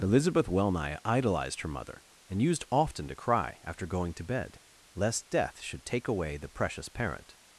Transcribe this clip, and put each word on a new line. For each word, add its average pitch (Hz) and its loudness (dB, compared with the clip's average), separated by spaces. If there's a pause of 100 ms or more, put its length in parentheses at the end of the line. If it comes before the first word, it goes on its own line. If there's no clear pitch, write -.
Elizabeth 139 4
wellnigh 90 2
idolized 104 0
her 87 -4
mother, - -8 (260)
and 95 0
used 165 2
often 131 0
to - -8
cry 101 0
after 85 -6
going 87 -2
to 85 -10
bed, 120 -6 (340)
lest 104 -2
death 139 0
should - -10
take - -2
away 82 0
the 69 -10
precious - -4
parent. - -6 (220)